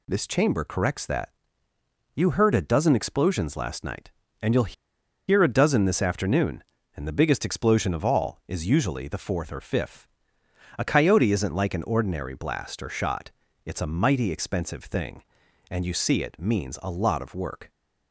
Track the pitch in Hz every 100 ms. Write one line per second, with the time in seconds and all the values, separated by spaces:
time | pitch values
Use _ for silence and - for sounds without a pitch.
0 | - 98 - - 214 85 73 - 107 -
1 | - 62 50 _ _ _ _ _ _ _
2 | _ - 175 139 214 117 78 120 165 120
3 | - - 165 147 78 - 60 - 71 53
4 | - _ _ _ 110 123 107 - _ _
5 | _ _ - 202 165 120 151 131 95 90
6 | 92 - 95 143 110 67 _ _ _ -
7 | 71 78 160 135 98 - 113 110 101 82
8 | 95 127 - - - 92 85 156 107 65
9 | 69 98 - 90 80 69 - 120 69 -
10 | _ _ _ _ _ _ - - - 147
11 | 160 208 113 101 98 82 98 90 78 113
12 | 107 80 65 67 78 50 - - - -
13 | 82 64 - _ _ _ - - 78 82
14 | 117 135 107 78 - 92 85 71 - 98
15 | 65 50 _ _ _ _ _ 90 87 87
16 | - 120 64 - 90 110 65 - 92 90
17 | 104 76 65 92 92 - - _ _ _
18 | _